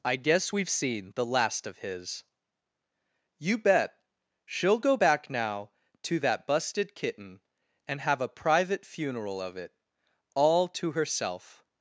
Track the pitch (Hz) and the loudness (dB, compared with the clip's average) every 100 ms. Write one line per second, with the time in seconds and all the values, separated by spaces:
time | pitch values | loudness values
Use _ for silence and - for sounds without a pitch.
0 | 127 131 139 175 - 202 180 - 135 113 | -2 0 2 2 2 -2 -2 -2 0 -2
1 | 95 110 120 127 110 - 107 92 101 90 | -4 -4 0 2 0 -2 -8 -10 -8 -8
2 | 90 - _ _ _ _ _ _ _ _ | -8 -12 _ _ _ _ _ _ _ _
3 | _ _ _ _ 156 226 202 180 107 _ | _ _ _ _ -2 2 4 4 2 _
4 | _ _ _ _ - - 180 226 277 262 | _ _ _ _ -12 -2 2 2 2 4
5 | 175 151 - 131 110 101 104 _ _ _ | 4 2 0 -4 -2 -4 -8 _ _ _
6 | - 165 131 110 - 151 - - 196 - | -4 0 0 0 0 0 0 -4 -6 -4
7 | 131 - 98 92 _ _ _ _ - 139 | -8 -8 -16 -18 _ _ _ _ -10 -4
8 | 143 139 127 - 165 160 185 196 - - | -2 0 -2 -2 2 4 2 -4 -6 -6
9 | 143 120 104 95 92 92 85 _ _ _ | -4 -4 -4 -4 -6 -8 -12 _ _ _
10 | _ _ _ 139 151 170 180 - 170 151 | _ _ _ 2 4 4 2 -2 -4 -2
11 | 151 - 104 90 - - _ _ | -2 -2 -4 -6 -14 -20 _ _